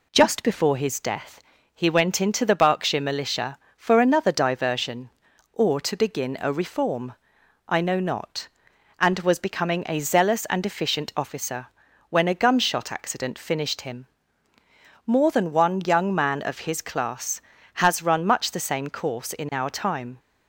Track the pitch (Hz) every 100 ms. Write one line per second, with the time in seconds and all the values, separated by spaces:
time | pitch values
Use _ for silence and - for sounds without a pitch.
0 | _ - 302 - 240 - 151 135 139 -
1 | 123 104 - - _ _ _ _ 170 165
2 | 170 - 190 - 220 196 156 - - 151
3 | 143 139 139 - 123 139 _ _ - 226
4 | 247 302 214 160 131 127 127 123 - 120
5 | 127 _ _ _ _ - 208 139 - 196
6 | 220 - 127 135 139 143 180 - 277 127
7 | 123 120 _ _ _ _ - 170 175 185
8 | 185 127 - - - _ _ _ _ _
9 | 180 185 180 170 190 - 175 175 - 156
10 | 143 175 190 220 - 185 196 - 160 -
11 | 156 - 139 139 - 123 127 _ _ _
12 | _ 170 175 180 240 254 - 123 - -
13 | - - 127 113 - 160 147 - 139 123
14 | 131 _ _ _ _ _ _ _ _ _
15 | - 254 302 262 175 151 170 190 175 170
16 | 196 185 143 139 - 131 - 160 - 147
17 | 120 127 - - _ _ _ - 180 -
18 | 170 160 180 240 - 180 - 135 143 -
19 | 160 117 - - 147 139 131 - 202 151
20 | 123 127 _ _